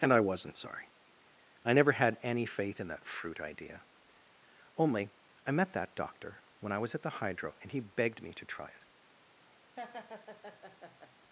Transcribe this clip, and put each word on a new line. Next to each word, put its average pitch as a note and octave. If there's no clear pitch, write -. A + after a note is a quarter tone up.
And C3+
I A#2+
wasn't F#2+
sorry; -
I A#2+
never C#3+
had B2
any A#2+
faith G2+
in G2
that D#2
fruit -
idea, D2+
only A2
I C3+
met F#3
that F#2
doctor -
when G#2
I G2+
was A#2
at -
the -
Hydro, F2+
and F#2+
he C3+
begged A#2
me E2+
to -
try -
it. -